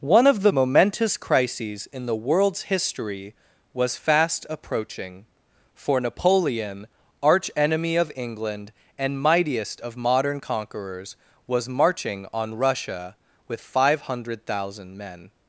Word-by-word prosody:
One 210 Hz, -, +6 dB
of 275 Hz, -7 st, +6 dB
the 210 Hz, +1 st, +6 dB
momentous 185 Hz, -, +4 dB
crises 115 Hz, -5 st, -1 dB
in 130 Hz, -2 st, -9 dB
the 115 Hz, -2 st, -1 dB
world's 180 Hz, -, +1 dB
history 105 Hz, -, -3 dB, 0.4 s
was 125 Hz, -1 st, -1 dB
fast 160 Hz, +1 st, +2 dB
approaching; 105 Hz, -9 st, -7 dB, 0.5 s
for 140 Hz, -2 st, -1 dB
Napoleon, 120 Hz, -, 0 dB, 0.4 s
arch 180 Hz, +6 st, +4 dB
enemy 160 Hz, +3 st, +1 dB
of 170 Hz, -3 st, +1 dB
England 110 Hz, -4 st, -7 dB, 0.3 s
and 135 Hz, 0 st, -2 dB
mightiest 150 Hz, -7 st, +1 dB
of 120 Hz, 0 st, -9 dB
modern 130 Hz, +4 st, +1 dB
conquerors, 100 Hz, -6 st, -7 dB, 0.3 s
was 125 Hz, -1 st, -1 dB
marching 125 Hz, -, 0 dB
on 110 Hz, 0 st, -4 dB
Russia 110 Hz, -8 st, -2 dB, 0.3 s
with -, -, -6 dB
five 140 Hz, +3 st, +2 dB
hundred 115 Hz, -3 st, -7 dB
thousand 100 Hz, -1 st, -7 dB
men. 95 Hz, -2 st, -13 dB
125 Hz, 125 wpm, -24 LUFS, 105-155 Hz, 0.5 s, One